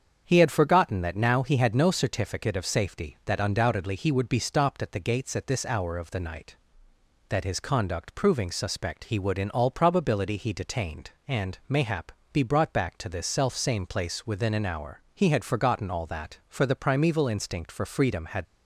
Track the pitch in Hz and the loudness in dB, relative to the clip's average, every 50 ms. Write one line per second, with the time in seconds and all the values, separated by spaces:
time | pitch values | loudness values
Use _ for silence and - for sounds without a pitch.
0 | _ _ _ _ _ - 175 175 170 143 - - 151 147 180 185 175 - 107 92 | _ _ _ _ _ 4 8 8 8 6 6 4 4 6 6 4 6 4 0 -2
1 | 87 87 85 101 113 120 123 131 131 - 147 120 127 117 98 127 151 185 180 - | -2 -2 0 2 2 4 4 2 2 2 2 4 4 4 4 4 4 4 4 2
2 | - 117 - - 98 - - 95 - 117 92 95 87 - - 120 104 87 - - | 0 -2 0 -2 -4 -4 -4 -4 -4 -2 -2 -2 -4 0 0 0 0 0 -4 -10
3 | 85 71 - _ _ - 101 - 101 101 101 107 113 123 117 101 87 98 98 - | -10 -10 -12 _ _ -4 -2 0 2 2 2 4 2 2 2 0 -2 -4 -6 0
4 | - 160 139 127 123 - 131 113 - - - 151 143 135 - - 113 - - 107 | 0 2 2 2 2 2 0 -2 -2 0 2 2 2 2 0 -4 -8 -6 -6 -4
5 | 87 117 117 127 - - - 104 - - 135 - - 131 123 104 90 85 85 87 | -2 -2 -2 -2 -4 -4 -6 -6 -2 -2 -4 -2 -2 -2 -2 -2 -2 -2 -4 -6
6 | 82 - - 92 87 82 82 80 - - - _ _ _ _ - - _ _ _ | -6 -6 -6 -6 -6 -6 -8 -10 -14 -18 -20 _ _ _ _ -20 -20 _ _ _
7 | _ _ _ _ _ _ - 95 87 95 90 - - - 143 123 113 90 90 82 | _ _ _ _ _ _ -4 -2 -2 -2 -6 -6 -2 0 0 0 0 0 -4 -6
8 | - - _ - - 202 175 123 98 87 - - - 95 - - - 87 76 _ | -8 -12 _ 0 2 2 2 2 -2 -4 -4 -6 -6 -6 -6 -6 -6 -8 -8 _
9 | - - 117 101 92 98 92 95 98 101 - 120 120 135 - - 165 170 175 180 | -6 -4 -4 -2 0 -2 -2 -2 -4 -2 0 0 0 0 2 4 2 4 4 4
10 | 143 127 113 101 98 90 104 98 - 117 101 - 113 - - 131 107 82 78 - | 2 2 0 0 0 -2 -4 -4 -4 -6 -4 -4 -8 -6 -4 -4 -4 -6 -8 -12
11 | - - - _ _ - 139 110 95 92 90 - - - 131 147 139 104 107 85 | -14 -18 -20 _ _ -4 -4 -2 -2 -4 -8 -10 -6 -2 -2 0 0 -2 -4 -6
12 | - - - _ _ _ - 151 131 107 143 151 160 - _ 110 92 82 _ _ | -8 -14 -20 _ _ _ 0 0 2 4 2 2 2 2 _ -2 -2 -2 _ _
13 | - 101 85 87 78 - - 151 135 123 - - - 143 123 104 90 - - 107 | -10 -6 -6 -6 -4 -2 0 0 0 0 -2 -2 -2 -2 0 -2 -2 -4 -4 -4
14 | 90 87 - - - 110 104 92 113 110 107 107 104 95 82 78 76 - - - | -4 -4 -6 -8 -6 -6 -4 -2 0 0 0 0 -2 -2 -4 -6 -8 -10 -14 -16
15 | _ _ _ - 208 170 147 120 - - 131 104 - 127 113 - 104 90 92 85 | _ _ _ 2 2 4 4 2 0 -2 -2 2 2 2 2 0 -2 -4 -2 -4
16 | 82 - 82 78 76 - - - _ _ - - 143 123 131 _ - 147 135 139 | -4 -6 -8 -10 -8 -12 -14 -20 _ _ -2 -2 0 0 0 _ 0 0 2 4
17 | 156 170 151 160 147 123 107 101 - - - 87 78 - - - 101 - - - | 2 2 2 2 0 0 0 -2 -4 -6 -6 -8 -8 -10 -8 -8 -8 -6 0 0
18 | 139 127 92 85 80 - - 101 85 _ _ _ _ | 0 0 0 -4 -8 -6 -6 -6 -8 _ _ _ _